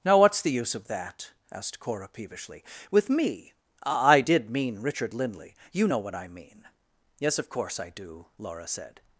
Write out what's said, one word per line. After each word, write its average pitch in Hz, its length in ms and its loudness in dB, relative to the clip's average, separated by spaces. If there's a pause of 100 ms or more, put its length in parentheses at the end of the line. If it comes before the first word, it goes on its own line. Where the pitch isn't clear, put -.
"Now 190 140 6
what's 202 240 8
the 160 100 0
use 120 220 -2
of 104 140 -8
that?" 92 440 -8 (200)
asked - 280 -10
Cora 104 280 -6
peevishly, 90 560 -14 (260)
"with 208 200 4
me? 262 440 -2 (300)
I 139 380 6
did 135 300 2
mean 123 300 -4
Richard 123 340 -6
Lindley. 110 400 -6 (180)
You 202 160 2
know 156 140 0
what 98 160 -8
I 92 120 -8
mean." 87 400 -20 (520)
"Yes 147 200 0
of 143 100 -8
course - 320 -6
I 87 100 -8
do," 85 360 -14 (120)
Laura 85 300 -10
said. - 340 -10 (180)